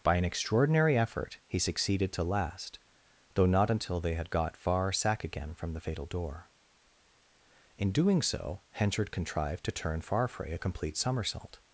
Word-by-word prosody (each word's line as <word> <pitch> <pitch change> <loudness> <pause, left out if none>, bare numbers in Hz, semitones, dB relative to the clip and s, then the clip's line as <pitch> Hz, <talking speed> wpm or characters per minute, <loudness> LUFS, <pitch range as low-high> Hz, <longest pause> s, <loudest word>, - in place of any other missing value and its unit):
By 85 +3 +5
an 90 0 +2
extraordinary 145 - +4
effort 115 -1 -1
he - - -2
succeeded 95 -1 +1
to 85 - -1
last, 90 -1 -3 0.6
though 95 - +6
not 95 +4 +5
until 105 -6 0
they 85 -1 -2
had 85 +1 -5
got 85 -1 -1
far 95 +2 0
sack 110 0 +2
again 80 0 -7
from 85 -1 -7
the 80 - -7
fatal 80 -3 -7
door. 85 0 -7 1.3
In 100 -1 0
doing 175 - +5
so - - -1
Henchard 105 0 0
contrived 80 -2 -4
to - - 0
turn 80 0 -4
Farfrae 120 -3 -2
a 85 - -5
complete 85 -5 -5
somersault. 120 0 -1
90 Hz, 165 wpm, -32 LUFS, 80-105 Hz, 1.3 s, though